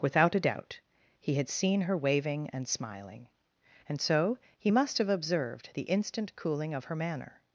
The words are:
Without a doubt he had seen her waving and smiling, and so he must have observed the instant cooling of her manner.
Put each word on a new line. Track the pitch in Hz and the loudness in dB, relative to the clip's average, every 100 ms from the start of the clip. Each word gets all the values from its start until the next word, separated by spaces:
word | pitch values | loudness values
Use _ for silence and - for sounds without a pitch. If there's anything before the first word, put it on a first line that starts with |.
Without | 143 160 170 | 4 6 6
a | 202 | 4
doubt | 147 98 - - _ _ _ _ | 0 -2 -10 -18 _ _ _ _
he | - | -2
had | 143 143 | 0 0
seen | - 190 196 | 0 0 2
her | 180 | 0
waving | 185 139 143 147 147 147 | 0 2 2 0 -4 -4
and | 131 127 | -6 -6
smiling, | - 117 101 101 110 123 _ _ _ _ - - | -6 -6 -10 -12 -16 -20 _ _ _ _ -20 -8
and | 147 | -4
so | - 151 180 247 _ _ | 2 2 2 -2 _ _
he | 208 | 4
must | 220 277 - | 4 2 0
have | 202 | 0
observed | 190 156 170 120 120 - | 0 0 0 0 -6 -8
the | - | -8
instant | - 196 208 - 208 - | 0 0 0 -4 -6 -4
cooling | 170 147 156 | -2 -2 -2
of | 143 - | -4 -6
her | 160 | -6
manner. | 165 147 - - _ | -4 -6 -10 -18 _